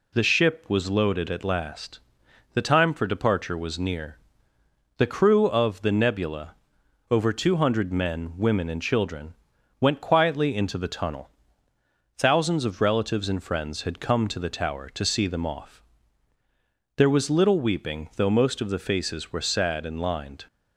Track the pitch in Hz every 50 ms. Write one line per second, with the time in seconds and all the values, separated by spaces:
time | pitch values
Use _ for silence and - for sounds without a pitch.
0 | _ _ _ 117 107 - - - 170 160 160 - _ - 101 98 90 95 98 104
1 | 107 101 95 87 85 85 87 85 - 98 92 87 80 76 76 - - - - -
2 | _ _ _ _ _ _ _ _ _ _ _ 120 113 - 143 160 165 165 151 -
3 | 113 95 101 - - 117 101 87 - - 87 82 82 82 76 82 90 92 90 82
4 | 78 76 76 _ _ _ _ _ _ _ _ _ _ _ _ _ _ _ _ -
5 | 127 - - - 190 208 214 214 214 190 - 117 117 113 101 - 107 107 101 107
6 | 113 120 107 95 87 78 78 76 76 82 - _ _ _ _ _ _ _ _ _
7 | _ _ 120 113 104 113 107 - - 170 185 156 156 131 113 110 101 90 90 92
8 | 90 87 82 82 82 82 82 90 104 113 110 95 85 82 82 82 - - 127 113
9 | 101 82 82 73 76 82 - _ _ _ _ _ _ _ _ _ 131 139 151 -
10 | - - 165 160 160 165 147 143 151 147 113 104 101 95 - 92 90 85 - -
11 | 92 82 73 67 67 _ _ _ _ _ _ _ _ _ _ _ _ _ _ _
12 | _ _ _ - - 131 143 165 156 160 175 156 127 110 95 - 107 104 107 113
13 | 107 - 113 107 101 98 95 92 - - 87 80 78 76 76 - - 90 85 -
14 | - - 120 117 110 104 - 92 87 82 - - 87 78 71 67 67 65 _ -
15 | 104 - - - 104 90 90 85 82 80 71 67 - - - - _ _ _ _
16 | _ _ _ _ _ _ _ _ _ _ _ _ _ _ _ _ _ _ _ -
17 | 139 139 139 147 131 - 151 165 190 208 202 170 123 113 95 78 - 78 76 78
18 | 78 78 _ - 101 101 104 113 127 131 - - 117 98 98 90 - - 101 92
19 | 87 - 87 80 - - - 82 - - - 104 92 87 80 78 80 82 80 82
20 | 85 90 85 78 71 69 71 71 - _ _ _ _ _ _